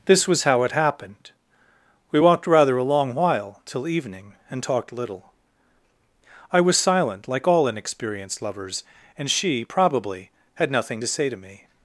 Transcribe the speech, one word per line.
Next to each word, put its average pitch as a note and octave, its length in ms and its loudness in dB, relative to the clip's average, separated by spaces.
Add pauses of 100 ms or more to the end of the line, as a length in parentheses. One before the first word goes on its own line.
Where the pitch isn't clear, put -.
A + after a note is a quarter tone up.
This - 220 4
was E3+ 160 0
how B2 200 4
it B2 80 0
happened. C#3 600 -4 (800)
We D3+ 80 4
walked E3+ 300 4
rather C#3+ 300 6
a B2+ 60 0
long C#3 300 0
while, B2 520 -2
till C3 200 -6
evening, G#2 480 -6 (160)
and B2+ 140 -8
talked B2 280 -4
little. A2 400 -10 (1200)
I F3+ 80 4
was F3+ 180 2
silent, D3 500 0
like C3 180 -4
all E3+ 220 4
inexperienced G#2 720 -8
lovers, G2 420 -10 (340)
and D3+ 120 -8
she, C3+ 340 -2
probably, A2 680 -2 (260)
had D3+ 160 -2
nothing A#2 300 -4
to A#2+ 80 -6
say C#3 220 -2
to A2 80 -8
me. F#2+ 280 -20 (180)